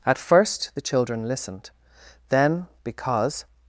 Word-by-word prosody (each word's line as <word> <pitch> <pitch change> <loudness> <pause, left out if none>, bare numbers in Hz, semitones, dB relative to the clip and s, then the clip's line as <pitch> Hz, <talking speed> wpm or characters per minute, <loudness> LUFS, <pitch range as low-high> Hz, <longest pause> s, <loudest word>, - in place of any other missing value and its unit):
At 130 +1 +2
first 185 +4 +3
the 140 - -6
children 120 -4 -2
listened. 105 -8 -7 0.6
Then, 155 +7 +2 0.2
because 115 - -3
130 Hz, 115 wpm, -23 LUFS, 120-160 Hz, 0.6 s, first